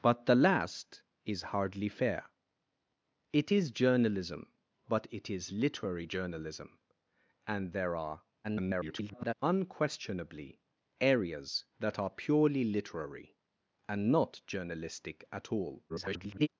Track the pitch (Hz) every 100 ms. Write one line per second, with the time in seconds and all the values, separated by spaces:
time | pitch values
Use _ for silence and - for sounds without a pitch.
0 | 120 120 - 123 170 160 85 - - -
1 | _ _ - 95 - 101 98 95 104 -
2 | 123 85 - _ _ _ _ _ _ _
3 | _ _ _ 147 151 202 160 110 127 123
4 | 113 98 85 76 - _ _ _ - 110
5 | - 107 - 95 87 101 143 - 101 87
6 | 85 92 92 82 78 78 - _ _ _
7 | _ _ _ _ - 104 92 95 90 82
8 | 78 76 _ _ 107 107 92 92 80 -
9 | 104 - 120 117 151 190 185 - 151 -
10 | - 92 82 76 69 - _ _ _ _
11 | 131 127 87 76 67 - _ _ 107 -
12 | 95 - - 151 151 139 117 104 - 82
13 | 73 67 - _ _ _ _ _ - 101
14 | 104 151 123 - - 98 87 82 82 -
15 | 85 78 - 98 - 110 85 67 _ 85
16 | - 92 95 98 151